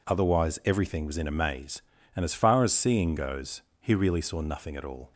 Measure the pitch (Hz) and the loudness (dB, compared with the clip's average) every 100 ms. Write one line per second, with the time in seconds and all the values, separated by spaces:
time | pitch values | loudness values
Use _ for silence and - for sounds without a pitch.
0 | - 95 90 85 82 76 - 98 90 85 | 0 2 4 4 2 0 0 0 0 -2
1 | 76 76 73 78 78 65 71 - _ _ | -4 -4 -4 -2 -2 -4 -12 -16 _ _
2 | _ - 87 - 113 127 117 - 123 117 | _ -6 -4 2 4 6 4 2 2 2
3 | 85 76 67 67 67 - _ _ - 101 | 2 0 -4 -6 -10 -14 _ _ 0 2
4 | 95 85 - 82 78 73 - 71 69 65 | 2 0 -2 -6 -4 -6 -8 -10 -10 -12
5 | 64 | -14